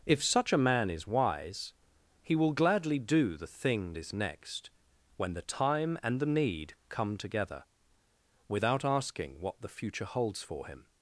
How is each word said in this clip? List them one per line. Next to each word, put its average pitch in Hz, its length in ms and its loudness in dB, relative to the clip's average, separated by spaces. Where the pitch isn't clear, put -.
If 151 180 4
such - 280 2
a 180 60 6
man 127 320 4
is 82 160 -4
wise, 98 680 -2
he 165 120 0
will 156 180 4
gladly 160 440 2
do 123 400 4
the - 80 -8
thing 95 520 -2
is 80 160 -8
next, - 580 -6
when 92 160 -2
the 85 100 -6
time 151 600 0
and 123 180 0
the 147 120 0
need 107 420 0
come 104 260 -2
together, 98 480 -4
without 110 340 2
asking 110 560 -2
what 92 220 -6
the - 120 -12
future - 360 -6
holds 117 320 -2
for 71 240 -10
him. 64 220 -16